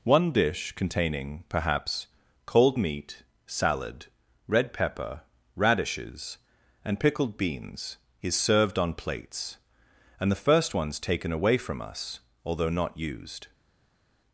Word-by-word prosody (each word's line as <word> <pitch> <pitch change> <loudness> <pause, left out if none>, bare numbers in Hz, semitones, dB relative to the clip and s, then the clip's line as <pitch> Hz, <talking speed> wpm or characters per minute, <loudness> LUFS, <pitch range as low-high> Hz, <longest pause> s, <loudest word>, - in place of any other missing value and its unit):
One 165 +3 +6
dish, 75 - +1
containing, 80 -4 -2
perhaps, 80 -4 -1 0.4
cold 130 +2 +6
meat, 75 -9 -3 0.2
salad, - - -1 0.4
red - - +3
pepper, - - -3 0.4
radishes, - - +1 0.5
and 100 -1 -1
pickled 145 -7 +2
beans, 85 - -5 0.2
is 90 - -1
served 105 0 +5
on 85 -3 +1
plates, - - -6 0.6
and 100 +1 +2
the 100 0 -3
first 160 +3 +5
ones 75 -1 -2
taken 85 -2 -1
away 105 +10 +4
from 70 - -6
us, - - -7 0.2
although 85 -1 -1
not 85 -1 -2
used. 80 -2 -8
90 Hz, 115 wpm, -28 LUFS, 80-110 Hz, 0.6 s, One